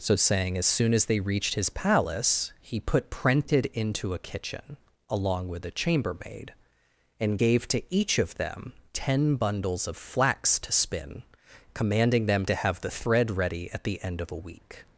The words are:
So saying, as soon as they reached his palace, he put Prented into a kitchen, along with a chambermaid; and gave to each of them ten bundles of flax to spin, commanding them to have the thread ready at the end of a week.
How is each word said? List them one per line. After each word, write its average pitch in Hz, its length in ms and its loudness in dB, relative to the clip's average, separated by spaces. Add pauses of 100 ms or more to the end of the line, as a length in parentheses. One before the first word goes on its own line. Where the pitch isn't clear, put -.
So - 140 4
saying, 92 420 2
as 90 80 -2
soon 117 300 4
as 107 100 2
they 107 140 0
reached 98 340 -2
his 101 160 -2
palace, 120 880 0
he - 200 -6
put - 320 0
Prented 139 560 2
into 107 480 -2
a - 100 -10
kitchen, - 520 -10 (340)
along 95 360 0
with 87 160 -8
a 85 60 -6
chambermaid; 110 840 -2 (680)
and 107 180 2
gave 117 320 4
to - 160 0 (100)
each 202 240 2
of - 180 0
them 82 360 -6 (220)
ten 143 420 2
bundles 101 540 0
of 95 80 -8
flax - 600 0
to - 120 -8
spin, - 520 -2 (500)
commanding 113 540 4
them 98 180 2
to 98 100 2
have 92 240 -2
the 92 100 -6
thread 117 420 2
ready 90 420 -2
at - 100 -8
the 98 180 -4
end 87 200 -4
of 82 100 -6
a 85 80 -6
week. - 460 -16 (120)